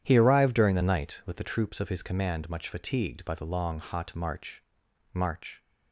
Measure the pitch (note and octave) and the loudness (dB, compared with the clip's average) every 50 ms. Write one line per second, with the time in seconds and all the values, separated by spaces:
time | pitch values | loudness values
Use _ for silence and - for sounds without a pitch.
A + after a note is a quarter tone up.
0 | _ - C3+ A#2+ A2+ B2 C3+ C#3 C#3 C3+ A#2 A#2 G#2+ G2+ F#2+ F2+ F2 F#2 F#2+ D#2+ | _ 6 6 8 8 8 6 6 4 4 4 4 4 6 4 4 4 2 2 0
1 | C#2+ - - - _ - F2 - G2+ - - A#2 A2 - - - G2 - F#2+ E2+ | -2 -6 -10 -10 _ -10 -8 -8 -8 -4 -2 -2 -2 -2 -2 -6 -4 -4 -4 -6
2 | - - F#2 F#2+ F#2+ F#2 E2 D#2+ D#2+ D#2+ E2+ E2 - - - F2 - - - B2+ | -4 -4 -2 -2 0 0 -2 -4 -4 -6 -8 -8 -8 -8 -10 -8 -6 -4 -2 -2
3 | G#2+ - - - - - D#2+ - E2 D#2+ F2+ F2+ F2 E2+ E2 D#2+ - - - E2+ | -2 -4 -6 -8 -6 -6 -6 -6 -4 -4 -2 -2 -2 -2 -4 -6 -6 -6 -6 -6
4 | E2+ - - E2+ F2 D#2+ D#2 - - - - - _ _ _ _ _ _ _ _ | -6 -6 -6 -4 -4 -4 -4 -6 -10 -16 -16 -18 _ _ _ _ _ _ _ _
5 | _ _ - F2+ F#2 F2 D#2+ - - - - - _ _ _ _ _ _ | _ _ -4 -2 -2 -2 -2 -6 -12 -18 -18 -20 _ _ _ _ _ _